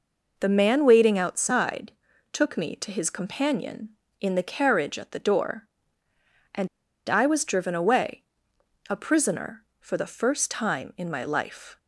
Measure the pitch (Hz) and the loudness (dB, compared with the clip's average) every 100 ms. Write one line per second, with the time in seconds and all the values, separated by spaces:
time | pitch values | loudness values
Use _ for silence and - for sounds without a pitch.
0 | _ _ _ _ 196 202 202 269 285 226 | _ _ _ _ 2 4 4 4 8 8
1 | 220 196 180 - - 247 165 - - _ | 8 4 -2 -2 -2 0 0 -4 -14 _
2 | _ _ _ - 294 - 160 - - 196 | _ _ _ -2 -2 0 -6 -8 -8 -4
3 | 160 - 185 - 277 233 - - 214 _ | -4 -6 -10 -2 -2 -2 -4 -10 -16 _
4 | _ _ 196 185 180 - 277 202 143 - | _ _ -2 -2 -2 0 2 2 0 -8
5 | - - - 196 - 220 _ _ _ _ | -10 -4 0 2 0 -8 _ _ _ _
6 | _ _ _ _ _ - 185 _ _ _ | _ _ _ _ _ -6 -6 _ _ _
7 | - 196 277 311 - 190 180 170 175 240 | 0 2 2 0 0 -2 -2 0 2 2
8 | 135 - _ _ _ _ _ _ - 202 | 0 -10 _ _ _ _ _ _ -10 -10
9 | - 311 220 170 - - _ _ - 170 | 0 2 2 -2 -8 -14 _ _ -8 -6
10 | - - 233 294 - - 214 147 - - | -6 -2 -2 0 -4 -4 -4 -4 -6 -10
11 | 175 143 123 147 - - - - | -8 -6 -2 -4 -4 -12 -20 -20